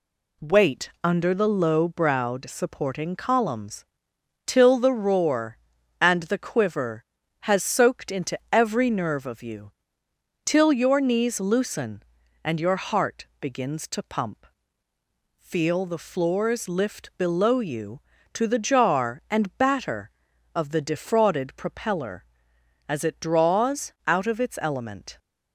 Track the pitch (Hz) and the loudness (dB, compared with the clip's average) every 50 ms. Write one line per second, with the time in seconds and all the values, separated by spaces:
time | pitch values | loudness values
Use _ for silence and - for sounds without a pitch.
0 | _ _ _ _ _ _ _ _ 151 147 180 208 208 151 123 - - - _ _ | _ _ _ _ _ _ _ _ -4 4 6 6 6 6 0 -4 -12 -14 _ _
1 | - 175 175 175 165 180 190 185 214 220 214 190 170 160 156 156 165 175 - - | 0 0 0 2 2 0 2 2 0 0 2 2 2 4 4 2 2 0 0 0
2 | 170 151 135 127 123 120 123 127 - - - - 185 170 - - 151 135 127 151 | 0 2 2 2 0 -2 -4 -6 -10 -14 -8 -8 -8 -8 -4 -6 -6 -6 -4 -6
3 | 151 170 185 - - - 254 262 226 165 123 110 104 104 - - _ _ _ _ | -6 -6 -8 -6 -2 0 0 0 0 -2 -4 -8 -10 -12 -14 -18 _ _ _ _
4 | _ _ _ _ _ _ _ _ _ - - 254 247 247 262 247 233 262 262 226 | _ _ _ _ _ _ _ _ _ 0 4 6 8 8 6 6 2 0 0 0
5 | 196 202 196 185 175 156 135 117 113 113 117 _ _ _ _ _ _ _ _ _ | 0 0 2 2 2 0 0 -2 -4 -8 -12 _ _ _ _ _ _ _ _ _
6 | 165 180 180 175 165 - 202 - - - - 240 208 175 - 151 127 117 110 113 | 4 4 4 4 0 -4 -6 -6 -6 -2 0 0 0 2 0 -4 -6 -6 -8 -12
7 | _ _ _ _ _ _ _ _ - - 208 190 - - - - 240 240 262 - | _ _ _ _ _ _ _ _ 0 0 2 2 2 -2 2 4 4 4 4 0
8 | - - 190 190 175 - 175 - _ _ - 226 233 214 214 233 254 247 226 190 | -10 -8 -6 -6 -4 -6 -8 -10 _ _ 2 2 2 2 0 0 0 0 0 -2
9 | 175 165 151 139 131 135 117 - 120 117 110 104 104 104 _ _ _ _ _ _ | -2 -2 -4 -4 -6 -8 -10 -10 -10 -12 -12 -12 -14 -18 _ _ _ _ _ _
10 | _ _ _ _ _ _ _ _ _ - - 302 311 311 294 233 247 262 269 285 | _ _ _ _ _ _ _ _ _ 2 4 4 6 6 4 2 2 2 2 2
11 | 277 254 240 233 240 240 - - 196 196 220 254 254 - - 160 127 110 104 - | 2 2 0 0 0 -2 -2 -4 0 0 0 0 0 -2 -6 -8 -8 -8 -10 -14
12 | _ _ _ _ _ _ _ _ _ 156 170 151 160 180 190 180 - - 226 196 | _ _ _ _ _ _ _ _ _ -4 -4 -2 0 -2 -2 -2 -4 -2 0 0
13 | 160 120 _ - - _ _ _ - 139 123 - 127 135 151 156 - - - - | 0 -2 _ -12 -20 _ _ _ -10 -8 -6 -6 -8 -6 -6 -8 -8 -8 -8 -10
14 | - _ - - 127 107 92 _ - _ _ _ _ _ _ _ _ _ _ _ | -10 _ -6 -6 -6 -6 -8 _ -20 _ _ _ _ _ _ _ _ _ _ _
15 | _ _ _ _ _ _ _ _ _ - - 180 160 165 170 180 190 175 170 156 | _ _ _ _ _ _ _ _ _ -6 -2 -2 0 0 0 -2 -2 -4 -8 -10
16 | - - - 190 170 170 180 196 214 226 240 233 - - 175 180 202 214 - - | -10 -8 -4 0 0 0 0 0 0 -2 -2 -4 -6 -6 -2 -2 -2 -2 -4 -14
17 | - - _ _ 185 175 170 175 202 226 254 254 226 175 123 113 107 101 113 147 | -20 -20 _ _ -2 -2 0 2 2 2 2 0 -2 -4 -6 -6 -8 -8 -12 -14
18 | _ _ _ _ _ _ _ - 226 208 233 247 208 - 277 254 233 190 156 135 | _ _ _ _ _ _ _ -4 -2 0 0 -2 0 2 4 4 4 4 4 2
19 | 123 117 120 - _ _ 208 214 214 185 _ _ 262 269 277 262 - - 120 104 | 0 -2 -4 -8 _ _ -2 -2 -2 -2 _ _ 0 0 0 -2 -4 -6 -8 -8
20 | 101 - _ _ _ _ _ _ _ _ _ 175 156 143 151 160 143 156 156 - | -10 -14 _ _ _ _ _ _ _ _ _ -6 -4 -2 -4 -4 -2 -2 -6 -8
21 | - - 220 226 220 202 170 143 131 131 - - - 170 _ - - 226 202 165 | -4 0 2 4 4 4 2 0 -4 -6 -10 -10 -10 -10 _ -6 -4 -4 -4 -2
22 | 131 107 90 90 _ _ _ _ _ _ _ _ _ _ _ _ _ - 147 147 | -4 -8 -10 -12 _ _ _ _ _ _ _ _ _ _ _ _ _ -6 -6 -2
23 | 170 160 - _ - 160 165 165 160 165 180 202 233 262 285 294 - - _ _ | -2 -4 -4 _ -4 0 2 4 4 4 4 2 0 0 -2 -6 -8 -14 _ _
24 | _ - 165 185 196 226 226 214 254 240 - - - 143 143 127 120 110 101 98 | _ 0 0 0 0 -2 -2 -2 -4 -4 -4 -4 -4 -4 -4 -4 -6 -8 -10 -12
25 | - - - _ _ _ _ _ _ _ | -14 -18 -20 _ _ _ _ _ _ _